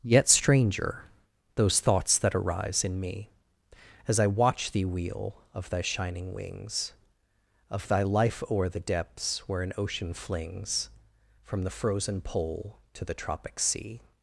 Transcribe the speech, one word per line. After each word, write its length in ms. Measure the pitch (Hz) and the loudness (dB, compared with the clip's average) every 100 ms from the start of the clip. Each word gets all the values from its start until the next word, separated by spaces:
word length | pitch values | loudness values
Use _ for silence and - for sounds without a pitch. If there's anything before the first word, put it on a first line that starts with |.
Yet 240 | 120 123 - | 8 6 8
stranger 760 | - - 139 107 - - - - - _ _ _ | 6 8 6 4 2 -4 -6 -16 -20 _ _ _
those 240 | - 104 - | 2 4 4
thoughts 380 | - 95 - - | 4 2 2 2
that 160 | 101 | 2
arise 500 | 95 95 87 - - | 0 -2 -2 -2 -2
in 160 | 98 92 | -2 -4
me, 300 | 92 98 104 _ _ _ _ - - - - | -6 -8 -12 _ _ _ _ -20 -20 -10 0
As 120 | 110 | 4
I 80 | 101 | 4
watch 440 | 101 120 - - | 6 2 2 -2
thee 140 | 104 | 0
wheel 580 | 92 90 87 - 101 - _ | 0 -2 -4 -6 -8 -10 _
of 160 | - 92 | -10 -4
thy 120 | 90 | -4
shining 520 | - - 92 90 92 | -2 -4 -4 -6 -8
wings, 600 | 98 92 95 104 - - - _ _ _ _ _ _ _ | -8 -10 -10 -6 -6 -6 -10 _ _ _ _ _ _ _
Of 180 | 98 - | -8 0
thy 140 | 98 | 2
life 400 | 98 101 113 - - | 4 4 2 0 -4
o'er 180 | 104 92 | 0 0
the 120 | - | -2
depths 680 | - 87 - - - - - | -2 -2 -2 -6 -6 -6 -4
where 140 | 90 | -4
an 120 | 92 101 | -4 -4
ocean 360 | 101 - 87 | -4 -4 -6
flings 760 | 85 - 90 82 92 101 - - - _ _ _ _ | -8 -6 -6 -6 -10 -4 -4 -4 -14 _ _ _ _
From 220 | - 101 | -6 -2
the 60 | 92 | -2
frozen 500 | - 113 101 101 98 | -2 -2 0 -2 -4
Pole 580 | - 95 82 80 104 - _ | -2 -2 -2 -4 -10 -16 _
to 120 | - | -10
the 100 | - | -8
Tropic 440 | - - 76 - - | -6 -6 -6 -8 -4
sea. 420 | - - 107 117 - _ | -2 -2 -8 -16 -20 _